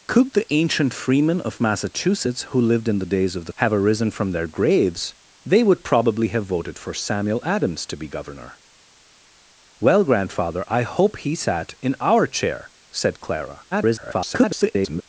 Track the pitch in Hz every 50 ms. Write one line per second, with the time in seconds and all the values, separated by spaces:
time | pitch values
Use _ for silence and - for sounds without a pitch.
0 | _ - - 233 262 269 - 202 - - 147 151 165 160 - - 151 127 - -
1 | - - 131 143 151 156 170 180 - 113 - - 117 110 104 - - 95 - -
2 | - 175 208 - - 123 123 - - - - 127 120 113 117 117 110 113 104 98
3 | 95 87 98 95 95 92 87 90 82 - - - 123 110 107 101 98 104 110 104
4 | 117 107 - - 107 95 90 82 82 80 80 - 101 139 196 175 113 90 85 82
5 | - - - _ _ _ _ _ _ 127 165 226 240 208 180 - - - - 117
6 | 117 120 107 110 113 98 95 117 104 95 92 85 78 - 78 - - 90 85 -
7 | - - 107 101 104 104 107 120 - 156 196 208 156 101 82 - - - - 76
8 | 78 73 78 76 69 73 71 69 60 64 - _ _ _ _ _ _ _ _ _
9 | _ _ _ _ _ _ _ _ _ _ _ _ _ _ _ _ 107 123 165 208
10 | 196 139 123 101 95 90 - - 90 85 82 87 98 - 110 123 120 - - -
11 | 185 208 - - - 143 156 - - 117 90 82 85 - - _ - 127 135 -
12 | 123 156 220 233 170 - - - - 90 67 62 - - _ _ _ _ - -
13 | - 98 85 - - - 85 78 71 67 73 - - _ 185 208 104 113 113 -
14 | - - - - 87 - - - 254 202 - - 208 - - 98 98 - 156 180
15 | -